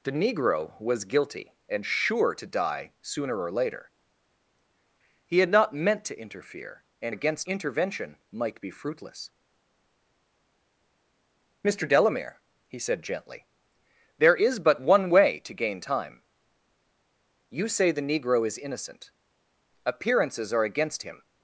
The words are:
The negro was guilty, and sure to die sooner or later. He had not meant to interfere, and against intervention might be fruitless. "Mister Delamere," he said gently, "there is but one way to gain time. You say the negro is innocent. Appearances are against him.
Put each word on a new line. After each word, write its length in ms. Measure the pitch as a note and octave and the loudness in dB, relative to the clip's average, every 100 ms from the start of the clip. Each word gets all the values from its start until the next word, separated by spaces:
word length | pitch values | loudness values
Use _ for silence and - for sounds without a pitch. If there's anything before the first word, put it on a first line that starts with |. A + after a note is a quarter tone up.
The 80 | - | -4
negro 680 | C#3+ G#3+ G3 A#2+ D#2+ D#2 - | -2 -2 0 0 0 -4 -8
was 240 | A2 A#2+ | -4 -4
guilty, 480 | G2 C#3 C#3 - - _ _ | 0 0 0 -8 -14 _ _
and 160 | G#2 | -6
sure 480 | - - - A3+ B2+ | -2 -2 -2 0 0
to 140 | D#2+ G2 | -2 -6
die 460 | G2+ E2 C#2+ C#2 _ | -2 -2 -4 -10 _
sooner 360 | - - C3+ A2 | -10 -6 -4 -4
or 120 | F2 | -4
later. 400 | G2+ B2+ - - _ _ _ _ _ _ _ _ _ _ _ _ _ _ | -2 -2 -4 -18 _ _ _ _ _ _ _ _ _ _ _ _ _ _
He 120 | F3 | 2
had 100 | F3+ | 6
not 260 | G#3 A3 | 4 4
meant 300 | C#3+ F3+ G#3 | 0 0 0
to 140 | - - | -6 -12
interfere, 640 | G#2+ F#2+ - D#2+ A1+ - _ _ | -12 -16 -14 -14 -14 -18 _ _
and 120 | A#2 | -8
against 400 | G#2+ D3+ D#3 | -2 -2 -2
intervention 800 | - F#3+ D3 A#2+ F#3+ G3+ D#2+ D2+ _ | -6 -4 -4 -2 -2 -4 -10 -12 _
might 300 | G#2+ A#2 - | -6 -6 -4
be 100 | G2 | -14
fruitless. 600 | - C#3+ D#3 - - - _ _ _ _ _ _ _ _ _ _ _ _ _ _ _ _ _ _ _ _ _ _ _ | -8 -10 -10 -16 -16 -20 _ _ _ _ _ _ _ _ _ _ _ _ _ _ _ _ _ _ _ _ _ _ _
"Mister 200 | G3+ G3+ | -2 -2
Delamere," 600 | D3 C#3 G#3 A#2+ B1+ - _ _ _ | 4 6 6 2 -8 -16 _ _ _
he 100 | B2+ | -10
said 240 | - G2+ | -4 -4
gently, 460 | D#2+ F2 - B1+ _ _ _ _ _ _ _ _ | -2 -8 -8 -20 _ _ _ _ _ _ _ _
"there 200 | D#3 E3 | 6 6
is 240 | A3 A#3+ | 2 4
but 200 | D#3 C3+ | 2 4
one 300 | C3 G3 F#3 | 6 6 8
way 300 | F3+ F3 D#2 | 6 6 0
to 220 | - G#2 | -12 -4
gain 180 | A2 F#2+ | -4 -4
time. 420 | G#2+ C3+ D#2+ B1 _ _ _ _ _ _ _ _ _ _ _ _ _ | -4 -4 -4 -14 _ _ _ _ _ _ _ _ _ _ _ _ _
You 180 | C3 A3 | -6 -4
say 240 | - F#3 | 2 2
the 180 | D3 C#3 | 2 -2
negro 380 | D#3 B2 A#2+ A2+ | -2 2 0 0
is 100 | B2 | -6
innocent. 540 | C#3+ A#2 - - - _ _ _ _ _ _ _ | -10 -10 -10 -16 -20 _ _ _ _ _ _ _
Appearances 680 | - - A3+ B3 D3+ - G#2+ | -6 -2 0 2 2 -2 -2
are 100 | A2+ | 0
against 400 | G#2+ A#2 D#3 - | 0 0 -4 -4
him. 220 | F#2 E2 _ _ | -12 -16 _ _